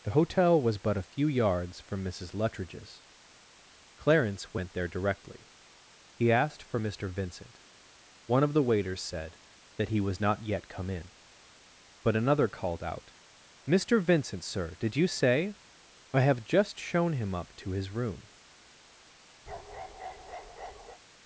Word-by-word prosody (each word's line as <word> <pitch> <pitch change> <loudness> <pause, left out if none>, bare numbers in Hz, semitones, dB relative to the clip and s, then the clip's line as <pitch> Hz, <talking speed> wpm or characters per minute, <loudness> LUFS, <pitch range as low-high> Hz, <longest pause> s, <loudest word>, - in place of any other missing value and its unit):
The 105 - -4
hotel 170 - +5
was 115 -6 +1
but 105 0 0
a 100 - -3
few 140 +10 -1
yards 100 -10 +1
from 100 -2 -7
Missus 90 -1 -8
Luttridge's. 100 -3 -6 0.9
Clarence 145 - +3
went 90 0 -6
there 90 -1 -2
directly. 95 +3 -5 0.6
He 120 0 +3
asked 125 +6 +2
for 120 - -4
Mister 105 -3 -5
Vincent. 90 -1 -9 0.7
One 125 +4 +4
of 145 0 +3
the 155 -2 +5
waiters 100 -6 +1
said, 80 -2 -7 0.4
that 110 0 -2
he 110 -1 +1
was 100 -1 -2
not 105 +1 +1
yet 105 -3 -4
come 95 0 -8
in; 90 -2 -8 0.9
but 115 -1 +3
another 140 +6 +4
called 85 -3 -6
out, - - -8 0.5
"Mister 195 +6 +4
Vincent, 160 - +2
sir, 90 -1 -5
did 110 0 -2
you 170 +5 +5
say? 155 +5 +2 0.6
I 135 0 +5
have 130 -4 +4
just 200 - +2
shown 170 -2 +1
him 110 -8 -3
up 90 -2 -7
to 95 - -9
his 95 +1 -4
room." 115 -3 -5
110 Hz, 140 wpm, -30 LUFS, 95-140 Hz, 0.9 s, hotel